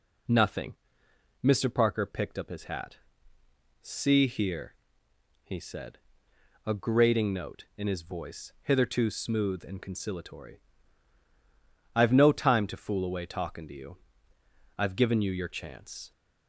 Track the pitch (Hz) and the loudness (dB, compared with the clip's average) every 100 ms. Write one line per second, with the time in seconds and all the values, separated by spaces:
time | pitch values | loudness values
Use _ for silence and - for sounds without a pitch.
0 | _ _ - 120 104 - 67 - _ _ | _ _ 2 4 4 0 -8 -14 _ _
1 | _ _ _ _ 131 135 - - 110 104 | _ _ _ _ 2 2 2 2 2 2
2 | 101 - 104 - 87 87 - 73 - - | -4 -4 -4 -6 -8 -12 -8 -8 -8 -16
3 | _ _ - _ _ _ _ _ - - | _ _ -20 _ _ _ _ _ -14 -4
4 | 143 139 135 - 95 85 58 _ _ _ | 2 4 2 0 -2 -2 -10 _ _ _
5 | _ _ _ _ _ 90 - 82 62 - | _ _ _ _ _ -10 -8 -10 -12 -16
6 | _ _ _ _ _ _ - 104 - 113 | _ _ _ _ _ _ -6 -4 0 4
7 | 117 117 107 92 76 - - - 101 92 | 6 6 2 -2 -6 -12 -20 -6 -4 -4
8 | 82 87 73 - - _ - 135 123 - | -6 -10 -8 -12 -16 _ 0 2 2 2
9 | 113 - - 110 101 92 - 98 - 90 | 0 0 -2 0 0 -2 -8 -10 -8 -8
10 | - 90 - 78 60 - _ _ _ _ | -6 -8 -10 -14 -16 -18 _ _ _ _
11 | _ _ _ _ _ _ _ _ _ 117 | _ _ _ _ _ _ _ _ _ 2
12 | 117 127 147 143 139 117 101 95 - 101 | 6 8 6 6 2 2 0 -6 -4 -2
13 | 92 90 87 - 85 - 78 71 67 - | -2 -4 -6 -6 -6 -8 -14 -12 -14 -16
14 | _ _ _ _ _ _ _ - 101 92 | _ _ _ _ _ _ _ -4 -4 2
15 | 120 117 98 90 87 - 80 62 104 - | 2 4 2 -2 -6 -8 -12 -16 -16 -16
16 | - _ _ _ | -16 _ _ _